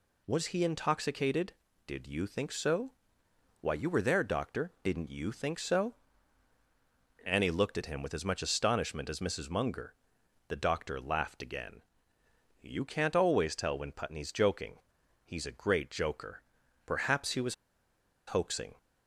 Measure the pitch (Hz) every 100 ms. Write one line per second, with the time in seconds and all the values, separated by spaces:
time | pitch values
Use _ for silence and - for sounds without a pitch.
0 | _ _ - 143 - 180 170 156 - 151
1 | - 139 139 151 185 _ _ _ - 67
2 | 65 73 98 - 139 - 143 175 262 _
3 | _ _ _ _ _ _ 78 76 147 156
4 | 101 185 120 76 73 117 170 _ 98 85
5 | 76 69 80 - 139 165 - 180 226 -
6 | _ _ _ _ _ _ _ _ _ _
7 | _ _ - 95 95 85 101 - 78 71
8 | 71 80 92 92 - - 107 117 80 78
9 | 73 78 90 - 71 90 127 - - _
10 | _ _ _ _ _ 76 85 82 - 67
11 | 65 78 71 - 62 65 58 - _ _
12 | _ _ _ _ _ _ - - 139 -
13 | 156 175 180 127 78 - 78 69 71 -
14 | - 78 73 - 104 - 50 50 _ _
15 | _ _ _ 87 - - 101 90 69 -
16 | 78 - - - _ _ _ _ - -
17 | - 139 - 131 123 - _ _ _ _
18 | _ _ - 95 82 - 52 - _ _